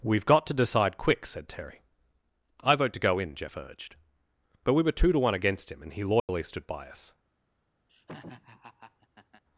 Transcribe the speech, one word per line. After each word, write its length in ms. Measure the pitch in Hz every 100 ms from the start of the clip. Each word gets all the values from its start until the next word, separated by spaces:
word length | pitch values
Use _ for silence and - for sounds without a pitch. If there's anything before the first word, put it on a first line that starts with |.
"We've 220 | 113 107
got 220 | - 151 -
to 60 |
decide 440 | 139 120 113 98 -
quick," 300 | - -
said 220 | - - -
Terry. 340 | - 73 - _ _ _ _ _ _ _ _
"I 120 | 123
vote 180 | 143 131
to 60 | -
go 200 | 104 92
in," 160 | 87
Jeff 220 | 69 76 78
urged. 380 | 67 - - - _ _ _ _ _ _
But 100 | -
we 100 | 147
were 80 | 160
two 200 | - 170
to 80 | 160
one 140 | 123
against 380 | 95 98 98 -
him 100 | 69
and 120 | 78
he 100 | 90
loyally 400 | 101 110 - 90
stood 240 | 80 - -
by 200 | 76 69
us. 260 | - - _ _ _ _ _ _ _ _ _ - 147 - 123 _ 110 117 _ 110 _ _ - _ 107 _